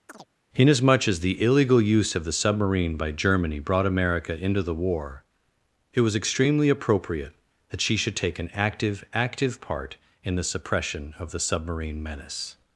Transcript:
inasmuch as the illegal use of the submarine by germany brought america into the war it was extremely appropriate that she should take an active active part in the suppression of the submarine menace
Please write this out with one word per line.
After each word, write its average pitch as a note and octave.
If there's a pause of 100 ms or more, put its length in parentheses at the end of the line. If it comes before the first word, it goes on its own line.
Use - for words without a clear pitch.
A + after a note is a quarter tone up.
(540)
inasmuch C3
as F2+
the F#2
illegal B2+
use G#2+
of E2
the E2
submarine F#2+
by D#2
germany E2+
brought F#2+
america F2+
into F#2+
the E2+
war D#2+ (680)
it B2
was A2
extremely C#3+
appropriate F2+ (380)
that -
she -
should G2+
take F2
an F2
active G#2 (120)
active A#2+
part C#2 (280)
in F2+
the F2+
suppression D#2+
of E2
the E2+
submarine E2
menace - (200)